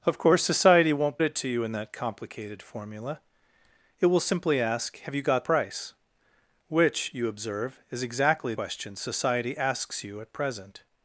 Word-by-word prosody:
Of 170 - +1
course, 170 +2 +5
society 170 -5 +7
won't 145 0 -1
it 155 -1 +2
to 135 - -1
you 120 -2 -1
in 110 - -5
that 110 0 -7
complicated 105 -3 -8
formula; 110 +7 -10 0.8
it 180 - +7
will 180 0 +4
simply 165 -6 +1
ask, 115 0 -2
"Have - - -8
you 140 - -1
got 130 -2 +1
price?" - - -1 0.8
Which, 165 +1 +2
you 120 -3 -3
observe, 110 +3 -6
is 120 -1 -6
exactly 130 0 +1
question 100 -2 -7
society 120 +4 -1
asks 135 0 -2
you 100 +1 -11
at 110 0 -16
present. 115 -10 -6
125 Hz, 165 wpm, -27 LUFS, 110-150 Hz, 0.8 s, society